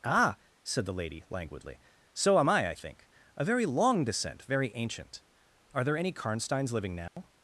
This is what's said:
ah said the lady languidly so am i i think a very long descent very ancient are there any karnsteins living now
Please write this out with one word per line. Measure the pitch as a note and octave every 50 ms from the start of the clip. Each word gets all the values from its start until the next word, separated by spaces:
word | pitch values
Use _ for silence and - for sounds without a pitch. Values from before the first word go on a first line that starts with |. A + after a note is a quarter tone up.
| -
ah | A#2 D#3+ A3+ A#3+ - - _ _ _ _ _ _
said | - - C3+ G2+
the | F#2+ F#2
lady | F2+ E2+ D#2+ D#2 D#2 - _
languidly | - F#2 E2+ D2+ D2 C2+ - C2+ B1+ - _ - _ _ _ _
so | _ - - G3 G3 F3
am | C#3+ D#3
i | G#3 F3+ G#2+ E2+
i | E2
think | - - D#2 C2+ - - _ _ - - _ _
a | - C#3+
very | F#3 A#3+ B3 A3+
long | E3 B2 C#3+ G#3+ B3+ B3+ F#3 A2+
descent | A2+ G2 - - D#2 B1+ -
very | - - C3+ C3+ C3+ A#2+ -
ancient | A2+ A#2 A2 - - - - - - _ _ _ _ _ _ _ _ _ _ -
are | C#3 B2+
there | C#3+ D3+ D3+
any | F3 F#3 -
karnsteins | - - A#2 G#2+ A2+ - - C#3+ C3+ C#3 B2
living | A#2+ A2 G2 F#2+ F2
now | F2 E2+ F2 _ F3 - _ _ _